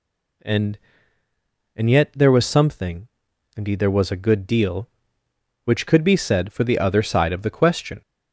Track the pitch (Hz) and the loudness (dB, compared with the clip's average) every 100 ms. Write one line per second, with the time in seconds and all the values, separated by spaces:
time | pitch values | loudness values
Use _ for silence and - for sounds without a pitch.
0 | _ _ _ _ 107 107 104 104 _ _ | _ _ _ _ -4 -2 -2 -6 _ _
1 | _ _ _ _ _ _ _ - 113 135 | _ _ _ _ _ _ _ -4 2 2
2 | 151 139 139 127 - 151 151 - 90 85 | 2 2 4 4 2 0 0 -2 -10 -10
3 | 110 _ _ _ _ - 104 98 101 98 | -16 _ _ _ _ -10 -6 -2 0 2
4 | 95 92 110 107 95 117 98 90 - _ | 0 -2 0 0 0 -2 0 -4 -10 _
5 | _ _ _ _ _ _ - 117 - 160 | _ _ _ _ _ _ -2 -2 2 2
6 | 160 190 - 95 98 - 120 107 95 101 | 2 0 0 -2 -2 -4 -2 0 0 0
7 | 104 95 85 90 107 - 165 - - - | 0 0 0 -2 -8 0 0 0 -10 -18
8 | _ _ _ | _ _ _